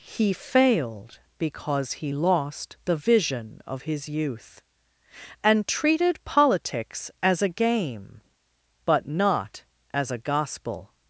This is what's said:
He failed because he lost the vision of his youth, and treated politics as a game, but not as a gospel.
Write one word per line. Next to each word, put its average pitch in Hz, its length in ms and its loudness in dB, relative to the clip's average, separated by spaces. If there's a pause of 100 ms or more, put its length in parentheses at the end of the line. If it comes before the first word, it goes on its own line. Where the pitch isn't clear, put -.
He 208 300 0
failed 139 840 0 (180)
because 143 560 -2
he 147 180 -6
lost 147 760 -2
the 175 100 2
vision 143 720 0
of 131 160 -6
his 147 280 -6
youth, 147 520 -6 (800)
and 214 240 4
treated 320 600 0
politics - 840 0 (120)
as 185 200 2
a 202 60 2
game, 170 720 -2 (640)
but 151 240 2
not 156 560 0 (300)
as 139 180 -2
a 123 60 -4
gospel. 131 760 -4 (180)